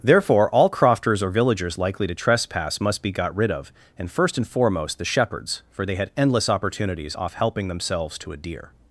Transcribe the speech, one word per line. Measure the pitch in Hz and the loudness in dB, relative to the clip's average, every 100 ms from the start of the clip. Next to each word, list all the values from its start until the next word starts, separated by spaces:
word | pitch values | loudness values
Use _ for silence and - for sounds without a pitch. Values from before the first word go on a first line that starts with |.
Therefore | 117 190 - 107 107 | 6 6 6 4 6
all | 120 190 | 4 4
crofters | - 131 113 117 104 | 6 4 4 2 0
or | 95 | 0
villagers | 101 123 98 87 80 | 2 2 0 -2 -2
likely | 92 98 95 | -4 -2 -4
to | |
trespass | 87 - 117 - 87 78 - | -2 2 2 0 -6 -6 -2
must | 104 104 | -2 -2
be | 101 | -4
got | 92 87 | -4 -4
rid | 95 110 | 0 -2
of | 76 - _ _ - | -2 -8 _ _ -12
and | 90 | -6
first | - 175 - | -2 0 0
and | 110 | -4
foremost | 127 117 90 78 - | 0 2 2 -4 -6
the | |
shepherds, | 87 - 113 - - - _ | -2 0 0 -4 -10 -12 _
for | - | -8
they | 98 95 | -6 -4
had | 98 - | -4 0
endless | 139 120 - | 2 2 0
opportunities | 101 101 - 101 85 73 | 0 -2 -4 -4 -4 -8
off | - 87 | -6 -8
helping | - 113 107 95 | -2 -2 -2 -6
themselves | 87 - 90 80 - | -6 -4 -4 -6 -10
to | - | -12
a | 73 | -12
deer. | 85 76 - _ _ | -12 -12 -14 _ _